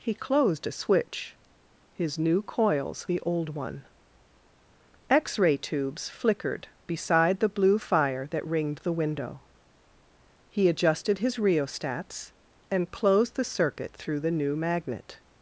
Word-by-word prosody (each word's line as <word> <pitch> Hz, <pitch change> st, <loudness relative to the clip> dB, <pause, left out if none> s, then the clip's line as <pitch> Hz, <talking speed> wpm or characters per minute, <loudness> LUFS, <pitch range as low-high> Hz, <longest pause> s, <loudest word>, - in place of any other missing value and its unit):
He 225 Hz, -3 st, -2 dB
closed 260 Hz, -, +1 dB
a -, -, -3 dB
switch. 485 Hz, -, -1 dB, 0.6 s
His 165 Hz, -3 st, -3 dB
new 165 Hz, +4 st, +2 dB
coils 210 Hz, -, 0 dB
the 175 Hz, 0 st, -1 dB
old 170 Hz, -2 st, -2 dB
one. 140 Hz, -2 st, -7 dB, 1.3 s
X 290 Hz, -3 st, +4 dB
ray 165 Hz, -8 st, +5 dB
tubes 140 Hz, +1 st, -4 dB
flickered 220 Hz, -3 st, -2 dB, 0.2 s
beside 170 Hz, +2 st, +2 dB
the 215 Hz, -, +4 dB
blue 200 Hz, 0 st, +4 dB
fire 140 Hz, -10 st, +1 dB
that 160 Hz, 0 st, -4 dB
ringed 155 Hz, -2 st, -2 dB
the 175 Hz, -, -1 dB
window. 155 Hz, -3 st, -3 dB, 1.1 s
He 195 Hz, -4 st, +4 dB
adjusted 170 Hz, +4 st, +2 dB
his 245 Hz, +4 st, -1 dB
rheostats 175 Hz, -, -1 dB, 0.4 s
and 180 Hz, -2 st, -1 dB
closed 210 Hz, +4 st, +3 dB
the 260 Hz, -, +1 dB
circuit 180 Hz, -, -2 dB
through 150 Hz, -2 st, -4 dB
the 160 Hz, +2 st, -1 dB
new 145 Hz, -3 st, 0 dB
magnet. 160 Hz, -, -4 dB
170 Hz, 130 wpm, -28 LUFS, 155-200 Hz, 1.3 s, ray